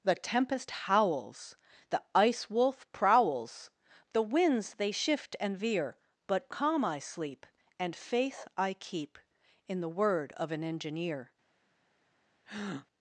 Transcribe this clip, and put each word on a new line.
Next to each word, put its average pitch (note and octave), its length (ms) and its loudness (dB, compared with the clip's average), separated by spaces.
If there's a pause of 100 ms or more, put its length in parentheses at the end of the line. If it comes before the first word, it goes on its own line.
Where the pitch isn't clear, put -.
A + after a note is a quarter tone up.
The F#3+ 120 2
tempest B3+ 560 -2 (180)
howls, D#3+ 640 0 (340)
The - 120 0 (140)
Ice A3 340 4
Wolf B3 440 0
prowls, F#3+ 760 2 (440)
The A3 80 4
winds B3 540 2
they G3+ 180 -2
shift - 480 -2
and G3 160 -2
veer, F#3 420 -2 (300)
But F#3+ 220 0
calm D4 360 0
I D#3 140 -2
sleep, D3 480 -10 (320)
And F3 160 -2
faith C4 600 -4
I F#3+ 200 0
keep - 420 -8 (500)
In F#3 140 -4
the E3 80 -4
word F3 440 0
of D#3+ 180 -4
an D#3 120 -4
engineer. D#3+ 680 -6 (1700)